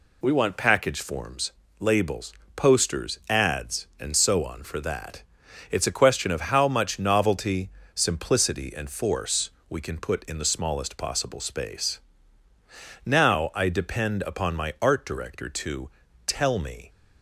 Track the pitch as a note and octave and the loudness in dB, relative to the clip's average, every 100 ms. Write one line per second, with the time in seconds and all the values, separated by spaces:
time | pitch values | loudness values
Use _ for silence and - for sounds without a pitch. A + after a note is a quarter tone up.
0 | _ _ B2 D3 A2 - A#2+ G2+ - D2 | _ _ 2 4 2 4 4 4 2 -6
1 | - C#2 A#1+ C2 - _ _ _ G#2 A2 | -6 -8 -8 -8 -8 _ _ _ 2 2
2 | E2 B1+ - - - - C#3+ C3 - C2+ | 2 -4 -8 -18 -18 2 6 6 4 -2
3 | A1+ - - A2 G2 C2+ A1+ - - - | -6 -10 0 2 2 0 -6 -8 -8 -12
4 | D2 - - F#2+ C2 B1 B1+ D2+ D#2 C2+ | -2 2 4 2 0 -10 -8 -6 -6 -6
5 | - - - _ - - - F#2+ G#2 - | -10 -16 -20 _ -20 -20 -4 0 0 6
6 | C3 B2+ F#2+ D#2+ - C3+ C#3 B2+ G#2 - | 6 6 -2 -4 2 4 4 2 -2 0
7 | G2 G2+ G#2 F#2+ G#2 F#2 F#2+ - - - | 4 4 4 2 0 -2 -4 -12 -12 -2
8 | - E2 - B2+ - F2 B1+ - D2 - | -2 -2 0 2 2 -2 -8 -10 -12 -4
9 | A2+ C2 - - - _ _ E2 E2 E2 | -2 -2 -2 -4 -4 _ _ -8 -8 -8
10 | - F#2 - D#2 D2+ - E2 C#2+ C#2 - | -2 -2 -2 -4 -4 -2 -2 -4 -6 -8
11 | - - - - - - A1+ - - - | -6 -6 -6 -10 -8 -6 -8 -6 -6 -6
12 | _ _ _ _ _ _ _ - - - | _ _ _ _ _ _ _ -20 -20 -12
13 | - D3 C#3+ E2+ D#2 G#2 F#2 F2 E2+ - | 0 4 6 4 0 0 0 0 -2 -2
14 | A2 G#2 E2+ - F2+ E2 D#2 - B2 C#3+ | -2 -2 -4 -2 -2 -2 -6 0 0 0
15 | - C2 B1 - A#1+ - E2 C2+ C2 _ | -4 -8 -8 -10 -10 -8 -6 -8 -10 _
16 | _ _ - - C#3 A#2 C#2 A#1+ - _ | _ _ -8 0 2 2 -2 -10 -18 _
17 | _ _ | _ _